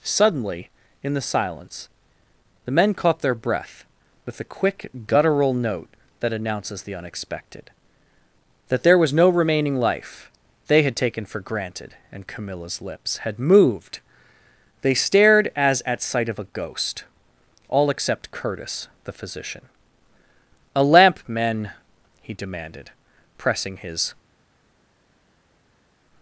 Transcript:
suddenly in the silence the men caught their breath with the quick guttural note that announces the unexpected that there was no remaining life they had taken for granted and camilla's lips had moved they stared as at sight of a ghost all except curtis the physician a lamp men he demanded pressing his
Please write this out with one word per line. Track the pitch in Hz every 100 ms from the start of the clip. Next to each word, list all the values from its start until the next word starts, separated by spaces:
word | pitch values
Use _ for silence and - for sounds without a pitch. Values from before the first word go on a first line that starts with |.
suddenly | - - 214 160 104 87 - _ _ _
in | 143
the | 143
silence | - 135 95 78 87 - - _ _ _ _ _ _ _
the | -
men | 143 208
caught | 196 170 160
their | 139
breath | 117 120 92 - - - _ _ _
with | - -
the |
quick | - - 196 - - 127 107
guttural | 139 160 147 139
note | 123 117 90 80 _ _ _
that | 117
announces | 110 110 107 98 101
the | -
unexpected | 92 85 - - 80 _ - - _ _ _ _ _ _ _ _ _ _
that | 127
there | 165 180
was | 156
no | 147 180
remaining | 175 160 156 147 135
life | 113 76 - - - _ _ _ -
they | 151
had | 143
taken | 117 123 113
for | 104 107
granted | 95 110 92 - - - _
and | 101 95
camilla's | - 101 90 85 -
lips | 95 78 - -
had | 113 107
moved | 135 202 156 95 - - _ _ _ _ _ _ _ _
they | 135
stared | 127 - 196 214 214 208 -
as | 139 131
at | - 120
sight | - 127 113
of | 107
a | 95
ghost | 107 82 - - - - _ _ _ _ _ _
all | 135 147
except | 135 - 110 -
curtis | - 117 92 - - - _
the | -
physician | - 95 - - - - _ _ _ _ _ _ _ _ _ _
a | 139
lamp | 139 165 190 - -
men | 113 117 110 104 - _ _ _ _
he | -
demanded | 107 98 90 80 76 69 _ _ _ _ -
pressing | 131 110 98 92
his | 90 82 - - _ _ _ _ _ _ _ _ _ _ _ _ _ _ _ _ _ _ _ _